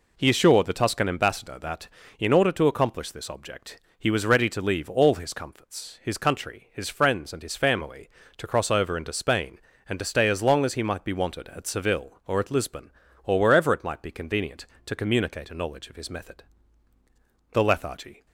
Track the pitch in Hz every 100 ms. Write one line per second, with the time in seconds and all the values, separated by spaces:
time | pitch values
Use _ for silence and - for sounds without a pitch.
0 | _ _ 131 123 175 113 92 92 117 -
1 | 101 90 101 - - 65 80 82 - -
2 | - - 107 156 190 175 151 - 127 -
3 | - - - 69 - - - - _ _
4 | 107 110 104 120 117 - 98 90 73 110
5 | 147 92 85 - 87 - _ - - -
6 | - 104 147 139 - 104 _ - 98 -
7 | 143 107 73 82 80 - 139 113 71 65
8 | - _ - - - 120 - 107 90 85
9 | 78 - - 113 69 - _ _ - 95
10 | 101 123 110 98 117 143 135 - 107 95
11 | - 92 90 76 - - - 107 95 87
12 | 67 _ - 95 101 139 - 73 - _
13 | _ _ - 95 104 151 156 104 87 76
14 | 82 - 82 104 82 - - _ - -
15 | 107 120 87 - 73 82 82 69 - -
16 | 78 87 - - - _ _ _ _ _
17 | _ _ _ _ _ 113 107 90 80 65
18 | - 73 _